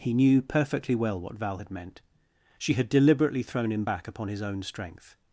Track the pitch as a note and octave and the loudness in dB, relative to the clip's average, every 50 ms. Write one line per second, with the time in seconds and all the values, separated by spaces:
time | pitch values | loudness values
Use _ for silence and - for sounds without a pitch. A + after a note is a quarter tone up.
0 | - B2 A#2 B2 C3+ C3+ C3+ C3+ C3 - - D3+ C#3 C#3 - B2+ - - B2 A2 | -2 0 2 4 6 6 6 4 2 2 -2 -2 0 0 -4 -4 -2 -2 -2 0
1 | A#2 A2 G2+ F2+ F2 E2+ - G#2 A2 G2+ F#2+ F#2 G#2 - G2 F2+ F2 F#2 _ - | 0 -2 -2 -4 -8 -10 -10 -8 -6 -6 -6 -8 -10 -10 -10 -12 -12 -14 _ -20
2 | _ _ _ _ _ _ _ _ _ _ _ _ - - C#3+ A2+ B2 A2 - C#3 | _ _ _ _ _ _ _ _ _ _ _ _ -4 -2 0 0 0 2 4 6
3 | C#3 D3 D#3 C3 D3+ C#3+ - C3 A2+ - - B2+ A#2 A2 A2 G#2+ G#2 G#2+ G2+ F2 | 8 6 6 6 2 0 0 -4 -8 -6 -4 -4 -2 -2 -2 -2 -2 -2 -4 -6
4 | - - F#2+ - A2 G2 G#2 G2+ G#2+ G2+ G2 G2 F#2 - - - F#2+ E2+ F2 - | -8 -14 -10 -8 -8 -8 -6 -6 -6 -6 -6 -8 -8 -10 -10 -10 -12 -12 -14 -18
5 | - - _ _ _ _ | -20 -20 _ _ _ _